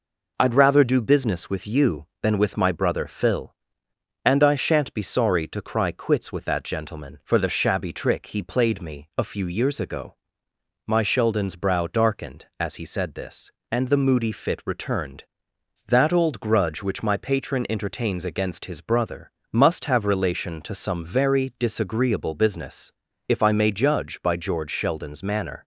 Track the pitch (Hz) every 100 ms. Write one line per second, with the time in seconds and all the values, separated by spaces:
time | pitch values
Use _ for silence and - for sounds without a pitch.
0 | _ _ _ - 127 120 139 143 127 127
1 | 107 143 127 87 - 95 - 123 135 73
2 | 73 _ 107 104 101 - 92 85 95 85
3 | 73 - 117 90 67 _ _ _ _ _
4 | _ _ 127 139 147 143 - 156 139 -
5 | 101 - 113 90 80 104 - 113 92 -
6 | - 143 - 87 - 73 - 80 78 78
7 | 71 73 - 113 92 - 120 95 87 -
8 | 127 82 - 107 92 127 117 101 82 73
9 | 73 - 110 104 92 87 131 143 95 73
10 | 64 _ _ _ _ _ _ _ - 110
11 | 107 - 117 107 98 87 98 90 85 113
12 | 113 - 69 76 - _ 85 - 82 104
13 | 90 71 67 - - _ _ 120 127 143
14 | 135 127 113 104 - 87 - 90 - 107
15 | 73 69 - _ _ _ _ _ - 120
16 | 156 175 165 127 107 107 85 78 98 -
17 | 110 101 - 139 - 131 120 107 101 -
18 | 113 90 85 82 95 87 - 82 - 117
19 | 113 73 80 _ _ 113 143 175 - 127
20 | 104 95 95 87 92 80 - 98 - 87
21 | 82 113 139 139 131 _ 117 - 98 110
22 | 127 92 80 78 107 92 67 - - _
23 | _ _ - 117 107 107 107 101 135 135
24 | 73 - 90 87 90 82 78 - 95 80
25 | 76 73 98 107 82 71